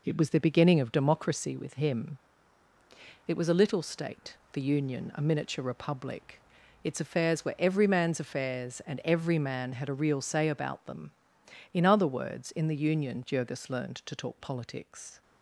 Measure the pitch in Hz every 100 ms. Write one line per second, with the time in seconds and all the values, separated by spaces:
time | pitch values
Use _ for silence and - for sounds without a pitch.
0 | - 156 156 160 165 165 170 170 120 147
1 | 139 156 - 139 - 131 143 - 151 120
2 | - 143 _ _ _ _ _ _ _ -
3 | - - - 165 165 170 208 190 - -
4 | 143 - - - _ - 135 143 139 123
5 | - - 147 151 - - 127 123 - 135
6 | 131 120 - - _ - - _ 160 -
7 | 156 170 165 160 - - 175 190 208 185
8 | 170 165 151 143 131 127 123 - - 139
9 | - 165 165 165 139 131 127 123 139 135
10 | 156 143 - 156 156 147 135 135 - -
11 | 151 _ _ _ - - - 180 180 208
12 | 165 127 - 123 - - 156 147 151 156
13 | 139 120 127 131 120 - - 127 127 120
14 | - - 127 - - 131 117 - - -
15 | - - _ _